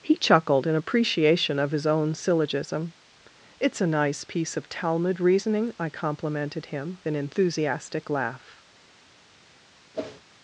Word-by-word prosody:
He 310 +1 +3
chuckled 150 -5 +5
in 160 - +1
appreciation 160 -4 +3
of 140 0 +1
his 155 0 -2
own 155 0 +2
syllogism 155 -1 -1 0.7
"It's 275 -5 0
a 190 - +3
nice 150 -2 0
piece 165 -2 -4
of - - -6
Talmud 170 +2 -1
reasoning," 210 +5 +2
I 165 -1 -3
complimented 150 0 -5
him, 155 +5 -8
an 155 - -1
enthusiastic 155 0 -2
laugh. 130 -4 -5
155 Hz, 120 wpm, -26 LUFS, 150-175 Hz, 0.7 s, chuckled